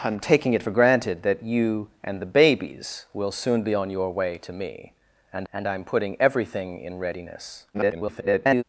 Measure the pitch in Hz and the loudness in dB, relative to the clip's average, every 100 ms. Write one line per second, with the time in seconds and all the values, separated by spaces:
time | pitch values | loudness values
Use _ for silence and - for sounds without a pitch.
0 | 120 107 - 151 131 117 113 104 123 127 | -2 -4 2 4 4 0 2 4 6 6
1 | 110 87 101 98 113 120 113 107 104 _ | 2 -2 0 0 -2 0 2 0 -6 _
2 | - 98 87 135 156 117 78 65 - - | -8 -8 0 6 6 6 -4 -10 -14 -14
3 | - 104 101 - 131 120 107 104 95 95 | -12 -6 -6 -4 0 0 2 0 -2 -2
4 | 92 90 92 85 - 90 90 - - _ | -2 -2 -4 -4 -10 -8 -8 -10 -18 _
5 | _ _ _ 95 95 101 101 95 90 120 | _ _ _ -10 -8 -6 -4 -4 -2 -2
6 | 101 - 135 135 101 104 92 90 82 90 | -2 2 2 2 -2 -4 -6 -8 -10 -6
7 | 90 87 85 82 - - _ 104 101 85 | -6 -6 -12 -14 -16 -18 _ 0 0 0
8 | 104 - 98 98 135 127 | -6 -4 0 2 4 4